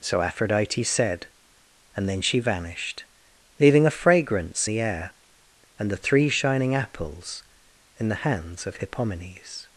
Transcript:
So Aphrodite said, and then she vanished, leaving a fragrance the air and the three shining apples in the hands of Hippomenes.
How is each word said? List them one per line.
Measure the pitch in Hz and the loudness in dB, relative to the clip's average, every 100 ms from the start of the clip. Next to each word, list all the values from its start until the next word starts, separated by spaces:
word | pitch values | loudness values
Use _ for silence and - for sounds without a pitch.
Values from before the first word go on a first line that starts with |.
So | - 90 | 0 0
Aphrodite | 87 - 107 107 104 - | 0 -2 0 2 0 -2
said, | 113 - 113 87 - _ _ _ _ _ _ | 0 0 0 -2 -10 _ _ _ _ _ _
and | - 98 | -4 -2
then | 95 | 0
she | - 127 | 0 0
vanished, | 117 92 85 85 - - - _ _ _ _ _ | 0 -2 -6 -10 -10 -12 -18 _ _ _ _ _
leaving | 143 147 | 6 8
a | 156 | 4
fragrance | - 175 175 147 101 85 - - | 4 4 4 4 -2 -2 -4 -2
the | 107 | -2
air | 113 85 82 _ _ _ _ _ _ - | -2 -4 -8 _ _ _ _ _ _ -6
and | 104 | -4
the | 95 | -2
three | - 139 147 | 2 4 4
shining | - 139 135 131 135 | 2 2 2 2 0
apples | 127 - 80 78 - - - - _ _ _ - | -2 -8 -8 -8 -14 -14 -18 -20 _ _ _ -4
in | 110 | -2
the | 104 | 0
hands | 156 101 82 87 98 | 0 -2 -4 -10 -10
of | - | -8
Hippomenes. | 98 - 117 87 90 92 - - - | -8 -4 -4 -4 -10 -16 -18 -18 -18